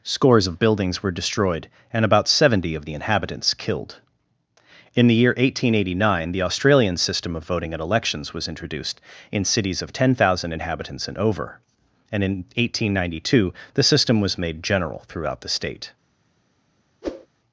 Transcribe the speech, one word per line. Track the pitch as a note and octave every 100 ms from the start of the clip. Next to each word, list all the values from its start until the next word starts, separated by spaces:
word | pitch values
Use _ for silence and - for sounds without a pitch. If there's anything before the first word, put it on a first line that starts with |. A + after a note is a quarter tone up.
Scores | - - C#3 A#2 F#2
of | D#2+
buildings | A2+ G#2 F#2 F2
were | G2
destroyed, | F2 - - F#2+ E2 - _ _
and | A#2
about | A2 G#2 -
seventy | - D3+ G#2 E2+
of | D#2
the | D#2
inhabitants | D2+ - G#2 E2 C#2+ -
killed. | - - D#2 A1 - _ _ _ _ _ _ _ - _
In | -
the | A#2+
year | A#2 B2 B2
eighteen | C3 - B2
eighty | A2 F#2 F2+ G#2+
nine | F2+ E2
the | F2+
Australian | F2+ - C#3 C#3+ G#2 E2+
system | - F2+ F2
of | E2
voting | - F2 E2
at | D#2+
elections | D#2+ A2+ - D2+ C#2+
was | E2+ E2
introduced | D2+ E2 D2+ - - - - -
in | G#2+
cities | F#2+ - G2 F2
of | -
ten | - C3
thousand | B2+ G2 F#2 E2+
inhabitants | D#2+ E2+ D#2 - C#2 -
and | -
over, | G#2+ F2 A#1 - _ _ _ _ _
and | G#2
in | F#2+ F#2+ F2 -
eighteen | A#2 - A2
ninety | G2 F2 E2 -
two | B2+ F#2 - -
the | -
system | B2+ C#3+ - A2+
was | G2 -
made | E2+ D#2+
general | - G2 E2 G1+ -
throughout | F#2 D2 C2
the | -
state. | - D#2 A#1 - _ _ _ _ _ _ _ _ _ _ _ - - - _ _